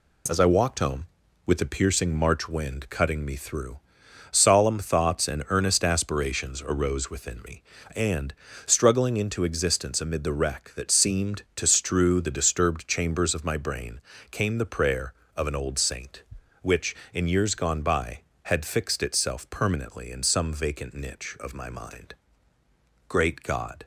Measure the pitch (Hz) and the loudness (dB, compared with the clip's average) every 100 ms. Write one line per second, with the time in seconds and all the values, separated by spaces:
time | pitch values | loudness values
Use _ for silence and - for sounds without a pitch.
0 | _ _ - 82 90 87 127 - 76 67 | _ _ -4 4 6 6 4 0 -2 -2
1 | 80 _ _ _ - 87 71 - 95 - | -10 _ _ _ 0 0 0 2 2 2
2 | 90 78 80 80 - 80 71 67 - - | 0 2 2 2 -2 -4 -4 -8 -10 -2
3 | 82 76 71 69 - 78 62 60 _ _ | 0 0 -4 -8 -8 -8 -8 -12 _ _
4 | - - - - - 101 107 107 - 85 | -20 -20 -4 4 8 8 6 2 0 2
5 | 82 - - 76 - 95 95 - 87 85 | 2 0 -4 -4 0 2 2 2 2 0
6 | - 76 69 65 64 65 - 73 69 69 | 0 -2 0 -2 -6 -10 -4 -2 0 -2
7 | - - - 58 - - _ - - - | -6 -8 -10 -12 -14 -18 _ -20 -12 -2
8 | 110 80 69 - - - - - 117 123 | 0 0 -4 -10 -20 -16 0 6 6 6
9 | 127 113 104 95 87 82 87 - 67 - | 2 0 -2 0 -2 0 0 0 -2 -4
10 | 78 80 76 73 78 - - - - - | -2 -2 -2 0 -2 -2 -14 -12 0 2
11 | 101 95 101 98 - - - - - 92 | 2 0 -2 -6 -10 -4 2 2 4 4
12 | 90 90 80 69 - - 87 80 - - | 4 4 0 0 0 2 0 0 -4 -2
13 | 85 82 87 80 78 76 71 65 58 60 | 0 0 0 -2 -4 -4 -4 -6 -10 -14
14 | - - - - 107 113 110 - 71 64 | -20 -20 -16 -4 -2 0 -4 0 2 2
15 | 65 _ _ - 73 71 67 67 - 62 | -4 _ _ -6 -4 -2 -4 -2 -2 -4
16 | 65 - _ - _ _ 92 85 - - | -14 -20 _ -20 _ _ 2 2 2 -10
17 | - 87 85 95 107 - 85 78 78 76 | -8 -2 2 2 2 0 0 0 0 0
18 | 60 60 _ _ - 80 - 117 - - | -2 -12 _ _ -2 -2 0 -4 -2 -4
19 | 71 - - 62 - - 104 80 60 62 | -2 -2 -2 -6 -10 -2 0 0 -4 -12
20 | 60 64 64 92 80 76 76 69 65 71 | -12 -4 0 0 0 -2 -4 -4 -10 -10
21 | 71 - - - 67 67 62 60 57 - | -10 -10 -14 -10 -12 -10 -12 -12 -14 -16
22 | - - _ _ _ _ _ _ _ _ | -18 -20 _ _ _ _ _ _ _ _
23 | _ 92 82 - - 64 60 - | _ 2 2 0 -4 -4 -4 -10